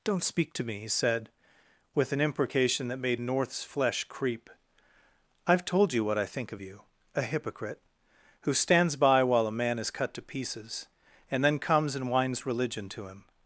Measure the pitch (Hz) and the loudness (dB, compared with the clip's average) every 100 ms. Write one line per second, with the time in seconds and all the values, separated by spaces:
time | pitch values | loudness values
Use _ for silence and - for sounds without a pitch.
0 | - 190 - - 160 - 120 104 107 - | 0 -2 -2 -2 -2 -4 -6 -6 -4 0
1 | 123 113 113 _ _ _ _ _ _ - | 2 0 -4 _ _ _ _ _ _ 0
2 | 131 139 151 143 135 139 127 - 123 131 | 0 0 0 0 0 2 2 0 -4 -4
3 | 127 120 120 135 127 - - 143 127 - | -2 -2 -2 -2 -2 -6 -8 -2 0 -2
4 | - - 135 113 - - _ _ _ _ | -10 -4 -4 -4 -12 -20 _ _ _ _
5 | _ _ _ _ - 180 180 185 202 123 | _ _ _ _ 2 2 4 2 4 2
6 | 107 107 98 135 113 101 95 98 _ _ | 0 0 -2 -6 -8 -10 -14 -16 _ _
7 | _ - 120 151 113 - 107 - _ _ | _ -6 -4 -4 -6 -8 -10 -10 _ _
8 | _ _ _ _ - 131 - 175 175 139 | _ _ _ _ -2 -2 4 4 4 4
9 | 139 135 127 120 110 110 120 117 104 - | 6 6 6 4 2 -2 -2 -2 -6 -4
10 | 127 - - 139 120 117 110 - - _ | -6 -6 -10 -8 -8 -10 -12 -14 -14 _
11 | _ _ _ 131 143 147 - 156 151 135 | _ _ _ 2 2 2 2 2 2 -2
12 | 127 127 131 123 135 120 123 113 98 - | 0 2 2 -2 -4 -2 -2 -4 -10 -10
13 | 95 98 _ _ | -12 -14 _ _